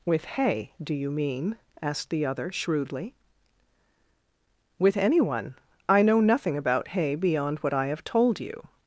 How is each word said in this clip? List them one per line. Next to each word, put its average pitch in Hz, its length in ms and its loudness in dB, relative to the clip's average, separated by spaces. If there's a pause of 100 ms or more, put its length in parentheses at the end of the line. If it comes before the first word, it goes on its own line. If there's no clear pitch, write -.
"With 165 200 0
Hay, 160 460 -2 (120)
do 156 100 -4
you 139 180 -4
mean?" 147 460 -2 (240)
asked - 280 -6
the 151 160 -2
other, 131 260 -4
shrewdly. 147 640 -4 (1600)
"With 196 180 4
anyone. 165 600 0 (320)
I 202 140 6
know 220 180 6
nothing 214 360 2
about 135 320 -2
Hay 156 260 -2
beyond 151 460 0
what 143 140 -2
I 135 120 0
have 147 180 -6
told 233 360 2
you." - 280 -10 (180)